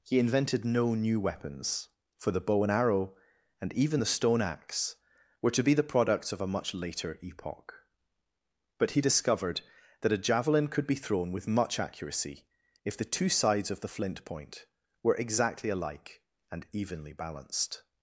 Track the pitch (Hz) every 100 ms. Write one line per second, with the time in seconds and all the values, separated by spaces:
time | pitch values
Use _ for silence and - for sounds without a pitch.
0 | - 127 120 135 139 120 120 120 120 113
1 | 110 113 95 78 76 69 67 - - _
2 | _ _ - 90 - 104 104 104 123 98
3 | 95 - _ _ _ _ 95 117 147 151
4 | 110 - 117 117 95 76 - - - -
5 | _ _ _ _ 120 120 123 147 147 131
6 | 110 101 - 95 95 95 - 92 87 80
7 | 85 78 90 85 - - - - _ _
8 | _ _ _ _ _ _ _ _ 120 143
9 | 139 - - 107 92 82 - - _ _
10 | 110 104 101 117 123 151 147 151 139 139
11 | - 101 87 92 110 113 - - 92 -
12 | 73 - 73 69 _ _ _ _ 104 -
13 | 110 - 185 - 113 104 98 98 101 -
14 | 98 78 - 80 73 - - _ _ _
15 | 117 - 120 107 117 - 110 92 80 73
16 | - - _ _ _ 85 - 104 95 85
17 | 76 78 82 73 65 - - - _ _